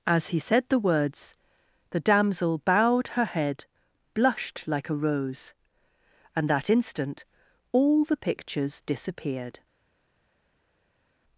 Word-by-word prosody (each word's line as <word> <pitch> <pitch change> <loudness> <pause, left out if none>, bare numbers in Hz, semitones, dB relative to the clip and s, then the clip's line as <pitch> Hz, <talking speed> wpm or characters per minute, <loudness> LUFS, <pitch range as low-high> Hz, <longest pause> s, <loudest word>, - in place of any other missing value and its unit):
As 170 -2 +2
he 165 - -1
said 220 - +3
the 265 - +4
words 155 - 0 0.6
the 175 - -1
damsel 190 -4 +3
bowed 225 - +3
her 240 -1 +1
head, 150 -8 -3 0.5
blushed 255 +3 0
like 145 +1 -3
a 155 - -1
rose, 140 -3 -3 0.8
and 160 -2 0
that 145 +3 +1
instant 160 - 0 0.5
all 290 +4 +5
the 305 -1 -1
pictures 140 - -4
disappeared. 135 -4 -6
165 Hz, 110 wpm, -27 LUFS, 145-225 Hz, 0.8 s, all